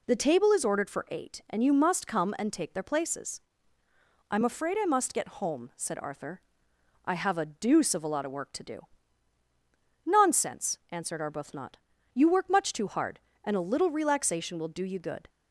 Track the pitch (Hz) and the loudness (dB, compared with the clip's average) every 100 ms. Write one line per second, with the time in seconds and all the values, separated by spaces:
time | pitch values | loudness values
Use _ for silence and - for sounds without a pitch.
0 | - 233 277 359 415 415 226 202 196 - | 0 2 4 6 6 4 2 0 0 -4
1 | - 160 - - - 208 262 277 311 370 | -6 -10 -10 -18 -6 2 4 6 4 2
2 | - 220 180 - 208 - 156 190 - 302 | -2 0 0 -2 -4 -4 -6 -6 -2 -2
3 | 339 - - - _ _ _ _ _ _ | -2 -6 -8 -12 _ _ _ _ _ _
4 | _ _ _ 208 240 - 320 403 403 262 | _ _ _ 0 0 0 -2 0 2 2
5 | - 233 - - 185 139 120 - - 170 | 0 -6 -8 -6 -6 -6 -10 -10 -8 -6
6 | 143 139 147 185 _ _ _ _ _ _ | -8 -10 -10 -12 _ _ _ _ _ _
7 | - 175 190 170 156 147 226 320 277 175 | -4 -2 0 -2 -4 -2 4 6 4 0
8 | 151 151 139 139 135 - - 107 - _ | -2 -4 -4 -8 -8 -12 -12 -14 -14 _
9 | _ _ _ _ _ _ _ _ _ _ | _ _ _ _ _ _ _ _ _ _
10 | 320 415 392 - 147 120 - - _ 175 | 2 6 6 4 0 -4 -6 -8 _ -10
11 | 160 160 151 151 147 143 127 - _ _ | -8 -6 -6 -6 -10 -12 -12 -14 _ _
12 | _ 247 320 370 370 392 392 - 196 - | _ 2 4 4 4 2 2 -4 -4 -4
13 | 110 - _ _ 208 202 175 269 370 302 | -6 -8 _ _ -2 -2 0 2 2 2
14 | 294 285 - 170 - 170 160 170 190 190 | 0 0 0 -4 -6 -6 -6 -6 -6 -6
15 | 165 - - _ _ | -6 -10 -14 _ _